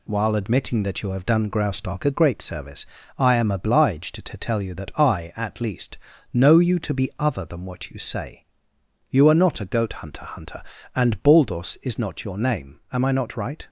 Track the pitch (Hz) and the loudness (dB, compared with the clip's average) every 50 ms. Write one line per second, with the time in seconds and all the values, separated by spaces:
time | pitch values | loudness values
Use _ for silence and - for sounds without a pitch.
0 | _ - 104 104 107 110 107 107 101 107 117 135 - - 123 110 98 98 95 - | _ -2 -2 0 2 2 0 0 0 2 0 0 2 2 -2 0 0 -2 -4 -4
1 | - 98 95 95 92 - 117 110 107 104 - 107 104 104 95 - - 92 87 95 | -4 -4 -4 -4 0 0 0 2 0 0 0 0 0 0 -2 -2 -4 -4 -6 -2
2 | - 143 135 - 165 143 120 - - - 90 76 67 69 71 - - - - - | -2 -2 2 2 2 2 2 0 -4 -4 -4 -6 -8 -8 -8 -8 -8 -8 -14 -20
3 | - - - - 135 127 123 117 117 104 101 92 - 107 117 143 156 113 87 76 | -20 -20 -4 0 2 4 4 4 2 0 0 0 0 2 4 4 4 2 0 -4
4 | - - - - - - - 98 - - 113 104 98 92 90 87 98 90 - - | -8 -10 -10 -8 -10 -10 -10 -6 -4 -2 -2 -2 -2 -4 -6 -8 -8 -6 0 2
5 | 151 131 101 87 82 85 - 113 113 101 - - 120 113 87 - - - - - | 2 2 2 0 -4 -10 -8 -8 -8 -8 -6 -4 -4 -4 -4 -4 -8 -10 -10 -18
6 | - - - - _ _ - 120 127 143 160 170 175 175 180 170 - - 139 131 | -18 -20 -20 -20 _ _ 2 4 8 8 8 8 6 4 2 0 0 -2 0 0
7 | 131 - _ - 147 151 - - 82 - 85 87 90 95 90 - - - - 101 | -2 -2 _ -2 -2 -2 -2 -4 -8 -8 -8 -8 -8 -10 -8 -10 -12 -12 -6 -4
8 | - - - 107 80 64 58 _ _ _ _ _ _ _ _ _ _ _ _ _ | -2 -2 -2 -2 -6 -8 -12 _ _ _ _ _ _ _ _ _ _ _ _ _
9 | _ _ - 131 143 151 156 165 180 - - - 101 - - 117 117 - - - | _ _ 4 6 6 6 6 6 4 2 0 -4 -6 -2 0 0 0 -2 -4 -10
10 | - 76 71 - - - - - 80 - - - - - - - - - _ 131 | -12 -12 -12 -12 -12 -12 -12 -12 -12 -12 -12 -14 -14 -16 -18 -20 -20 -8 _ 0
11 | 123 120 107 - _ 143 156 170 139 - 87 85 87 - - - - 127 - - | 2 2 0 2 _ 6 6 6 6 4 -2 -4 -4 -6 -6 -6 -4 -6 -2 -2
12 | 117 95 90 - - 107 92 101 113 127 117 82 67 67 73 _ _ _ - 127 | -4 -4 -4 -6 -8 -6 -4 -2 0 0 0 -2 -6 -12 -20 _ _ _ -2 0
13 | 127 135 131 135 123 107 - 117 101 117 151 _ - - | 0 2 2 0 -2 -4 -4 -6 -6 -6 -6 _ -12 -16